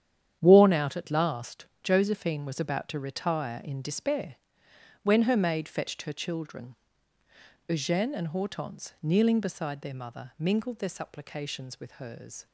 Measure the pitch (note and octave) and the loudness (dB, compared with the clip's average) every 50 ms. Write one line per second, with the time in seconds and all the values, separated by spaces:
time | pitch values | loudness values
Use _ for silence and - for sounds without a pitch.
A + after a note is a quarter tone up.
0 | _ _ _ _ _ _ _ _ D#3+ E3+ F#3+ G3+ G3+ G3 F3+ D3+ D3 C#3 - F3 | _ _ _ _ _ _ _ _ 10 12 12 12 12 10 6 4 0 -2 -4 -8
1 | - - D3+ D#3 E3+ E3 C3 A#2+ A#2 - - - - _ _ _ - - F#3 F#3+ | -4 0 0 2 2 0 -2 -4 -8 -12 -16 -18 -20 _ _ _ 0 2 2 4
2 | G3+ G3+ G#3+ - - F3 D#3 D3 C#3+ C#3 C3 - D#3+ C#3 C#3+ C#3 - - - D3 | 4 2 -2 -2 -2 -4 -4 -4 -6 -6 -6 -4 -4 -2 -2 -4 -4 -6 -8 -6
3 | C3+ C3+ - - - F3 E3 D#3 C#3+ A#2+ A#2+ - - - C3+ C3+ B2+ D3+ C#3+ - | -6 -6 -8 -4 -2 -2 -2 -2 -2 -4 -6 -8 -8 -8 -8 -6 -6 -8 -8 -6
4 | _ C#4 D4 C4+ - - C3 _ _ _ _ _ _ _ - - - - - _ | _ -4 -4 -4 -6 -10 -14 _ _ _ _ _ _ _ -20 -20 -20 -20 -20 _
5 | _ G3+ G#3 A3+ A3+ A#3 B3+ G#3+ F#3 E3+ D#3+ D#3+ D#3 - - - - - - - | _ 2 4 4 4 2 2 2 2 0 0 -2 -6 -4 -6 -6 -6 -6 -10 -10
6 | - D#3+ D3 - - - E3+ E3 D#3 - - - A#2 B2 A#2+ _ _ _ _ _ | -10 -10 -8 -8 -6 -6 -6 -6 -8 -10 -12 -14 -14 -16 -18 _ _ _ _ _
7 | _ _ _ _ _ _ _ - - - _ _ _ - E3+ D3+ C3+ - E3+ F3+ | _ _ _ _ _ _ _ -20 -20 -20 _ _ _ -4 -4 -4 0 0 0 0
8 | G#3+ C4+ D4 F#3 F3 D#3 D3 F#3 G3 G3+ - - C#3+ - - - - - _ _ | 0 -2 -4 -6 -6 -4 -4 -4 -6 -4 -6 -8 -10 -10 -10 -14 -16 -18 _ _
9 | - D3+ E3+ G3+ A3+ A3+ A3+ A3+ G3 F#3 - - F3 D3 C#3+ C#3+ - D3 C3 C3 | -2 2 4 4 4 4 4 2 0 -2 -6 -6 -6 -6 -6 -8 -10 -10 -10 -10
10 | B2 A#2+ - C3 B2 A#2+ _ - D#3 F3 G#3 A3 G#3 B3+ A#3 - G3+ F3+ - - | -12 -12 -12 -12 -16 -16 _ -4 0 0 0 0 -2 -4 -8 -6 -8 -8 -6 -8
11 | D#3+ _ - D3+ C#3+ - - D3+ D3 C#3+ - - C3+ B2+ - _ C3+ B2+ - - | -12 _ -10 -16 -16 -12 -10 -10 -8 -8 -10 -10 -12 -14 -14 _ -16 -18 -14 -14
12 | C#3 A#2 A#2 - A#2 A#2 - - - _ | -12 -12 -12 -14 -16 -16 -16 -18 -18 _